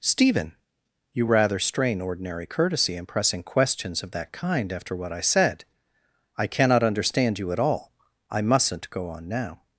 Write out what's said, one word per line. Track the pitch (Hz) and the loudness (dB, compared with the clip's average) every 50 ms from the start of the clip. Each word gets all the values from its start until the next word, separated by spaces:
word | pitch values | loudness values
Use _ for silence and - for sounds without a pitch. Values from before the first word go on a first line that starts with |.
| - | 0
'Stephen, | - - - 262 269 220 101 80 80 - _ _ _ _ _ _ _ _ _ _ _ _ | -2 2 4 4 4 4 2 -2 -2 -10 _ _ _ _ _ _ _ _ _ _ _ _
you | 123 117 | -2 2
rather | 113 117 110 107 101 101 92 | 4 6 6 6 4 2 -2
strain | - - - - 131 127 107 92 | -2 -2 0 0 0 0 0 -2
ordinary | 92 92 90 90 92 90 85 85 85 | -4 -4 -6 -6 -6 -6 -6 -6 -8
courtesy | _ - - 165 185 175 - - - 87 | _ 0 0 0 0 2 0 -2 -2 -2
in | 87 87 | -8 -10
pressing | - - 110 98 - - 90 - | -4 -4 0 0 0 -2 -2 -10
questions | - - 127 135 131 - - - 98 85 - | 0 2 2 2 2 0 -6 -6 -6 -6 -6
of | - 92 | -8 -6
that | - 85 82 _ | -8 -8 -8 _
kind | - - - 180 180 143 104 90 | -10 -8 -4 -2 -2 -2 -2 -4
after | 92 87 - - 95 | -6 -8 -6 -8 -6
what | 90 90 87 | -6 -6 -8
I | 85 85 | -6 -4
said. | - - - 190 185 123 80 - - _ _ _ _ _ _ _ _ _ _ _ _ _ _ | -2 2 4 4 4 2 0 -6 -18 _ _ _ _ _ _ _ _ _ _ _ _ _ _
I | - 107 | -4 -4
cannot | 104 - - 135 127 127 120 | -2 2 2 4 6 6 4
understand | 117 113 104 104 101 - - 135 127 117 104 | 4 2 0 0 -2 0 0 2 2 2 0
you | 95 98 90 | -2 -2 -2
at | 90 101 | 0 0
all. | 127 151 123 - - _ _ _ _ _ _ _ _ _ | 0 0 0 -2 -6 _ _ _ _ _ _ _ _ _
I | - 107 | -4 -2
mustn't | 104 110 127 127 - - 92 82 - - | 2 2 2 2 2 0 -4 -6 -10 -8
go | - 95 90 87 | -8 -6 -6 -6
on | 80 82 82 | -8 -10 -8
now. | 87 107 123 123 87 82 _ _ _ _ | -6 -6 -6 -6 -6 -10 _ _ _ _